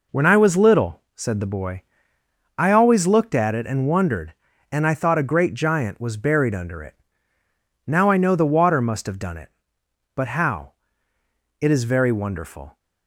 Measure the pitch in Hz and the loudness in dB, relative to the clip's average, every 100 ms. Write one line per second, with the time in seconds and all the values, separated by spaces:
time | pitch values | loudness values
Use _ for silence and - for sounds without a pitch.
0 | _ 131 156 208 214 175 220 196 90 - | _ -2 2 4 4 4 4 4 2 -6
1 | _ - - 107 101 101 92 92 _ _ | _ -10 -6 -4 -4 -4 -6 -10 _ _
2 | _ _ _ _ _ - 180 214 240 226 | _ _ _ _ _ -2 2 4 4 4
3 | 170 214 226 131 107 110 117 135 131 175 | 4 2 2 -2 0 -4 -4 -4 0 0
4 | 185 101 78 _ _ _ _ 147 156 156 | 0 -2 -8 _ _ _ _ -2 -2 0
5 | 170 160 131 160 180 113 160 160 110 - | 0 0 0 0 0 -2 -2 -2 -4 -6
6 | 117 107 147 151 127 101 87 85 73 _ | -8 -4 0 0 0 -2 -8 -12 -16 _
7 | _ _ _ _ _ _ _ _ - 160 | _ _ _ _ _ _ _ _ -4 0
8 | 202 190 185 180 151 156 175 151 117 107 | 2 2 2 2 2 4 2 2 0 -4
9 | - 95 95 82 - _ _ _ _ _ | -8 -8 -10 -12 -16 _ _ _ _ _
10 | _ - 127 131 160 90 69 _ _ _ | _ -8 -6 -2 -4 -4 -12 _ _ _
11 | _ _ _ _ _ _ 151 147 117 131 | _ _ _ _ _ _ 0 0 0 0
12 | 123 107 101 90 80 76 71 _ _ _ | 0 0 -4 -8 -10 -16 -20 _ _ _